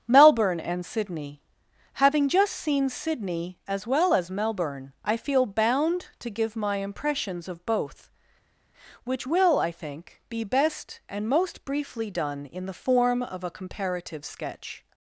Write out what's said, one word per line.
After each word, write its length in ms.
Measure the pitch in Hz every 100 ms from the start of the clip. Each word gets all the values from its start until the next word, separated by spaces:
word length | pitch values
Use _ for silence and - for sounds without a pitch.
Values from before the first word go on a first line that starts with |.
| -
MELBOURNE 520 | 262 302 233 202 170
AND 240 | - 180
SYDNEY. 600 | 175 220 196 165 143 147 _ _ _ _ _
Having 360 | - 277 294 277
just 240 | 359 403
seen 360 | - - 285 269
Sydney 680 | - - 254 190 170 170 180 -
as 180 | 196
well 300 | 220 269 370
as 160 | 214 170
Melbourne, 640 | 190 220 202 156 139 135 _
I 100 | -
feel 300 | 226 - 269
bound 640 | 247 196 220 269 320 359 - _
to 120 | 240
give 240 | 208 220
my 220 | 220 208 202
impressions 720 | 196 196 294 285 - 175 170
of 180 | 170 -
both, 420 | 220 143 - - _ _ _ _ _ _ _ - -
which 220 | - 254
will, 360 | 262 339 370 233
I 100 | 165
think, 520 | - 151 143 - - _
be 140 | 226
best 580 | 214 254 311 - - - -
and 200 | 208 214
most 360 | 285 370 -
briefly 460 | - 285 277 233 220
done 360 | 175 147 143 143
in 200 | 185 185
the 80 |
form 480 | 185 - 254 247 247
of 220 | 247 180
a 60 | 175
comparative 760 | - 185 - 190 180 - 151
sketch. 600 | - - 147 - - - _ _